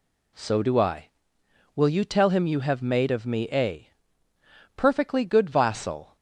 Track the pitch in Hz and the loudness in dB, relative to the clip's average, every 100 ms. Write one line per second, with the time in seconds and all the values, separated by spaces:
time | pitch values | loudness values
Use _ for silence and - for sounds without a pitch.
0 | _ _ _ - - 107 110 123 98 76 | _ _ _ -18 -2 0 2 2 2 -2
1 | - _ _ _ _ _ _ - 147 170 | -16 _ _ _ _ _ _ 0 0 2
2 | 208 202 196 185 170 147 139 131 123 123 | -2 2 2 2 0 -2 -2 -2 0 0
3 | 131 123 117 117 113 135 117 78 _ _ | 0 -2 -2 -4 -2 -2 -2 -6 _ _
4 | _ _ _ _ _ - - - 262 277 | _ _ _ _ _ -20 -20 0 0 0
5 | 277 262 208 220 185 135 117 107 98 76 | -2 -4 2 0 2 0 0 -2 -8 -10
6 | - _ | -14 _